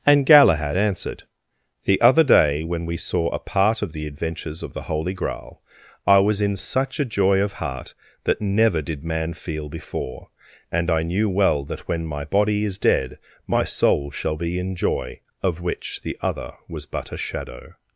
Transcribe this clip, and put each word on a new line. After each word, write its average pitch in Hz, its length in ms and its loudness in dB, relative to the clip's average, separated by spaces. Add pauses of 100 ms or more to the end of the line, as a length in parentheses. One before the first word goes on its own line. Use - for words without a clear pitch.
And 143 200 4
Galahad 87 540 6
answered, 92 480 -2 (600)
"The 98 160 2
other 131 220 6
day 80 400 4
when 82 220 -2
we 85 120 -2
saw 85 320 0
a 73 100 -2
part 101 420 0
of 85 120 -4
the 78 120 -4
adventures 78 560 -6
of 71 140 -8
the 73 80 -6
Holy 82 320 -4
Graal, 62 480 -6 (420)
I 98 140 6
was 101 200 2
in 101 160 0
such - 440 -2
a 139 60 0
joy 98 360 2
of 104 120 -2
heart 65 420 -6 (300)
that - 160 0
never 101 420 2
did 73 200 -4
man 80 300 -2
feel 76 360 -6
before, 71 600 -6 (420)
and 85 200 0
I 80 100 2
knew 95 300 0
well 87 340 2
that 78 220 -8
when 82 180 -2
my 73 200 -4
body 104 380 0
is 101 140 -4
dead 71 400 0 (300)
my - 160 0
soul 78 480 2
shall 78 260 -4
be 85 220 -2
in 92 160 -2
joy 71 460 -2 (200)
of 87 200 -2
which - 420 -6
the 78 180 -4
other 73 320 -4 (160)
was 78 160 -6
but - 260 -6
a 87 60 -6
shadow." 67 600 -8 (200)